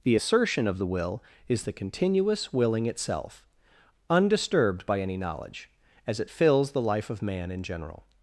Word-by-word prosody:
The 120 -3 +4
assertion 215 - +3
of 95 -1 -2
the 100 - -1
will 90 -1 -4 0.2
is - - 0
the - - -5
continuous 190 - 0
willing 115 -2 +2
itself, 115 - -5 0.6
undisturbed 175 - +3
by 100 -2 +1
any 95 -1 -4
knowledge, 85 -4 -8 0.4
as - - -3
it - - -5
fills 140 -4 +4
the 135 - -1
life 105 -2 -1
of 115 -4 -7
man 95 -4 -5
in 90 0 -7
general. 85 -5 -10
105 Hz, 170 wpm, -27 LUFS, 95-140 Hz, 0.6 s, The